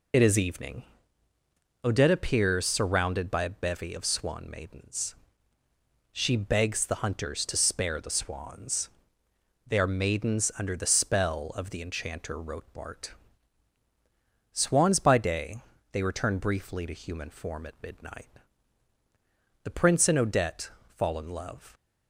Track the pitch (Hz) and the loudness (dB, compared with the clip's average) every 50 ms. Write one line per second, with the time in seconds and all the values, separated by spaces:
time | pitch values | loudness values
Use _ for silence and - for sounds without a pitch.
0 | _ _ - 131 120 107 101 110 92 90 85 - 65 69 71 127 - - - _ | _ _ 6 6 6 8 6 4 0 0 -4 -8 -12 -10 -10 -12 -14 -16 -20 _
1 | _ _ _ _ _ _ _ _ _ _ _ _ _ _ _ _ - 123 113 123 | _ _ _ _ _ _ _ _ _ _ _ _ _ _ _ _ 0 2 6 6
2 | 135 156 185 175 - - 139 117 101 95 92 90 - - - - 110 90 95 92 | 6 6 6 2 2 0 2 4 4 4 2 2 0 -2 0 0 0 2 2 2
3 | 90 90 92 95 92 98 - 87 87 90 101 _ - 90 87 - 87 85 87 82 | 2 2 0 -2 -2 -2 -2 -2 -2 -2 -4 _ -4 -4 -4 -4 -8 -10 -10 -6
4 | - - - - - - - 82 87 82 78 78 - - - - - - - - | -4 -4 -4 -2 -4 -8 -8 -8 -10 -12 -12 -12 -14 -14 -16 -20 -20 -12 -8 -8
5 | - - - - _ _ _ _ _ _ _ _ _ _ _ _ _ _ _ _ | -8 -8 -8 -16 _ _ _ _ _ _ _ _ _ _ _ _ _ _ _ _
6 | _ _ _ - - - 127 110 101 - 113 104 110 110 107 - - - - - | _ _ _ -4 0 0 0 0 2 2 2 2 2 2 0 -4 -2 -2 -2 -2
7 | - 104 92 - - 71 73 - - - - - - - - - 95 87 78 76 | -2 -4 -2 -4 -6 -6 -4 -6 -6 -2 0 2 2 2 2 0 -2 -2 -2 -4
8 | - - - - - - 76 69 - - - - 107 131 - - - - _ _ | -6 -4 -4 -4 -4 -4 -10 -12 -12 -14 -14 -16 -8 -4 -4 -4 -4 -6 _ _
9 | _ _ _ _ _ _ _ _ _ _ _ _ _ - 113 101 92 92 95 92 | _ _ _ _ _ _ _ _ _ _ _ _ _ 0 2 2 2 2 2 2
10 | 95 98 104 107 120 117 110 110 - - - - 104 95 92 80 - - - - | 2 2 2 2 2 0 0 2 0 -2 -2 -4 -4 -4 -4 -4 0 2 2 2
11 | - - 110 98 92 82 78 78 73 78 - - 92 95 - 85 85 90 - - | 2 2 2 2 2 2 0 -4 -8 -8 -8 -8 -8 -8 -8 -10 -8 -8 -8 -8
12 | - 87 82 - - - 78 78 87 76 76 82 - - _ - - - - _ | -8 -8 -10 -10 -10 -10 -10 -8 -8 -8 -8 -10 -10 -14 _ -12 -12 -12 -12 _
13 | - - - - _ _ _ _ _ _ _ _ _ _ _ _ _ _ _ _ | -16 -18 -18 -20 _ _ _ _ _ _ _ _ _ _ _ _ _ _ _ _
14 | _ _ _ _ _ _ _ _ _ _ _ - - - 135 135 160 196 196 - | _ _ _ _ _ _ _ _ _ _ _ -4 -2 2 4 4 6 6 4 4
15 | - 147 131 123 104 87 85 80 73 - 107 120 - _ _ _ _ _ - 101 | 6 6 6 6 4 0 -2 -2 -6 -8 -12 -14 -16 _ _ _ _ _ -4 -2
16 | 95 95 - - - 113 98 92 98 104 101 95 - - - 90 87 80 80 - | -2 -2 -2 0 0 0 0 0 0 0 -2 -2 -4 -6 -8 -6 -6 -6 -10 -10
17 | - - 85 82 73 76 - - - 87 80 78 80 76 - _ - 76 - _ | -10 -10 -8 -8 -10 -12 -12 -10 -10 -8 -8 -8 -10 -12 -14 _ -14 -14 -14 _
18 | - - - - - _ _ - _ _ _ _ _ _ _ _ _ _ _ _ | -14 -14 -14 -14 -16 _ _ -20 _ _ _ _ _ _ _ _ _ _ _ _
19 | _ _ _ _ _ _ _ _ _ _ _ _ _ - - - - 175 175 165 | _ _ _ _ _ _ _ _ _ _ _ _ _ -10 -2 4 4 6 6 6
20 | - - 160 143 120 110 101 104 87 80 - - - - - - _ _ _ - | 4 4 4 4 2 4 2 2 0 0 -4 -10 -14 -14 -14 -20 _ _ _ -2
21 | - 82 80 80 78 82 87 82 87 - - 135 - - - _ _ _ _ _ | -2 -2 0 -4 -6 -8 -8 -8 -8 -10 -14 -16 -18 -20 -20 _ _ _ _ _
22 | _ | _